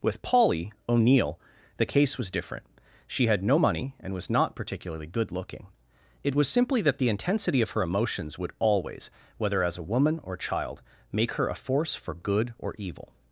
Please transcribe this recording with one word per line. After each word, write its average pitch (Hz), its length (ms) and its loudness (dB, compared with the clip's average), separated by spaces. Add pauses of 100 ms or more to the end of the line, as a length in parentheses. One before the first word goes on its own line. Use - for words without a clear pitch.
With 101 200 0
Polly, 107 500 4 (180)
O'Neill 117 500 4 (380)
the 117 80 2
case 143 320 2
was 104 120 -4
different, - 360 -6 (420)
she 123 200 2
had 104 160 2
no 120 140 4
money 117 460 0
and 95 120 -6
was 92 160 -6
not 131 260 0
particularly 82 520 -8
good 104 240 -2
looking, - 360 -8 (560)
it 139 120 -2
was 143 140 4
simply 247 320 2
that 151 180 0
the 123 100 2
intensity 147 520 0
of 107 100 0
her 107 120 -2
emotions 87 560 -2
would 87 220 -4
always, 90 520 -2 (260)
whether 98 260 0
as 87 140 0
a 85 60 -8
woman 139 400 0
or 92 120 -6
child, 73 460 -4 (300)
make 110 220 0
her 135 140 -2
a - 80 -4
force 147 380 -2
for - 200 -8
good 104 440 -2
or - 200 -6
evil. 92 360 -10 (180)